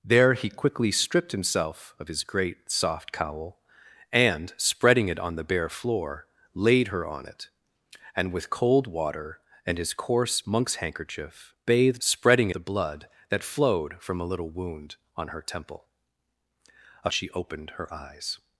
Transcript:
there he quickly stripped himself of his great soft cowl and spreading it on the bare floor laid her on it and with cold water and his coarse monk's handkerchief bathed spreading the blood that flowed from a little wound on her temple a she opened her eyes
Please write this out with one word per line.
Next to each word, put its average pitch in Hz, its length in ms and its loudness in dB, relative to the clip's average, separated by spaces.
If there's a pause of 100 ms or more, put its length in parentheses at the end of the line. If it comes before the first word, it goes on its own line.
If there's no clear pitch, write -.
there 123 300 8
he 117 160 -2
quickly 117 420 0
stripped - 400 0
himself 90 680 -2
of 82 80 -10
his 80 160 -6
great - 480 -4
soft 80 400 -2
cowl 80 480 -6 (520)
and 95 460 2
spreading 120 520 4
it 82 100 -4
on 87 160 -4
the 80 80 -6
bare 85 260 0
floor 85 560 -4 (300)
laid 117 320 4
her 95 180 -4
on 76 220 -8
it - 220 -16 (680)
and 92 180 0
with 87 160 -4
cold 127 380 2
water 78 520 -6 (240)
and 87 140 -2
his 85 160 -4
coarse - 540 -2
monk's 113 280 0
handkerchief - 760 -10 (140)
bathed 120 360 4
spreading 120 520 4
the 85 120 -2
blood 85 480 -4 (220)
that 101 120 -2
flowed 92 580 0
from 90 200 -6
a 85 60 -4
little 87 220 -4
wound 80 460 -10 (220)
on 80 120 -6
her 80 140 -10
temple - 440 -12 (1160)
a 87 80 -2
she - 200 -6
opened 78 400 -8
her 82 220 -10
eyes - 480 -14 (180)